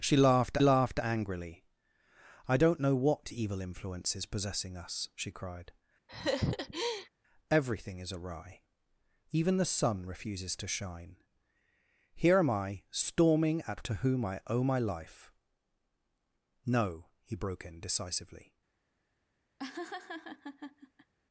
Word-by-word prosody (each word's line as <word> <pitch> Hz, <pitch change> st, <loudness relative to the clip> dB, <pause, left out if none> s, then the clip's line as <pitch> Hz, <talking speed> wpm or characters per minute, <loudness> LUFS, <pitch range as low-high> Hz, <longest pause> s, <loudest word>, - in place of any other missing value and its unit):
She 150 Hz, -, +4 dB
laughed 130 Hz, -1 st, +6 dB
laughed 130 Hz, -3 st, +6 dB
angrily. 95 Hz, -7 st, -3 dB, 0.8 s
"I 130 Hz, -, +5 dB
don't 165 Hz, +2 st, +5 dB
know 140 Hz, -1 st, +4 dB
what 145 Hz, +3 st, +1 dB
evil 105 Hz, -4 st, -4 dB
influence 90 Hz, +1 st, -4 dB
is 95 Hz, -2 st, -5 dB
possessing 100 Hz, -3 st, -4 dB
us," 85 Hz, -, -5 dB
she -, -, -5 dB
cried. 90 Hz, -1 st, -12 dB, 1.8 s
"Everything 115 Hz, -11 st, +1 dB
is 90 Hz, +1 st, -7 dB
awry. 85 Hz, -3 st, -11 dB, 0.7 s
Even 170 Hz, +4 st, +3 dB
the 185 Hz, -, +2 dB
sun 95 Hz, -6 st, +1 dB
refuses 90 Hz, 0 st, -6 dB
to 100 Hz, -2 st, -4 dB
shine. 90 Hz, -1 st, -7 dB, 1.0 s
Here 180 Hz, +3 st, +6 dB
am 155 Hz, -6 st, +4 dB
I 100 Hz, -1 st, -3 dB
storming 160 Hz, -1 st, +4 dB
at 105 Hz, -2 st, -7 dB
to 115 Hz, -, -3 dB
whom 130 Hz, 0 st, +1 dB
I 95 Hz, 0 st, -5 dB
owe 120 Hz, +3 st, +1 dB
my 130 Hz, -1 st, +2 dB
life" 95 Hz, -9 st, -6 dB, 1.3 s
"No," 100 Hz, -9 st, 0 dB
he -, -, -9 dB
broke 95 Hz, -2 st, -6 dB
in 85 Hz, -1 st, -15 dB
decisively. -, -, -3 dB
105 Hz, 115 wpm, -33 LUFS, 90-130 Hz, 1.8 s, laughed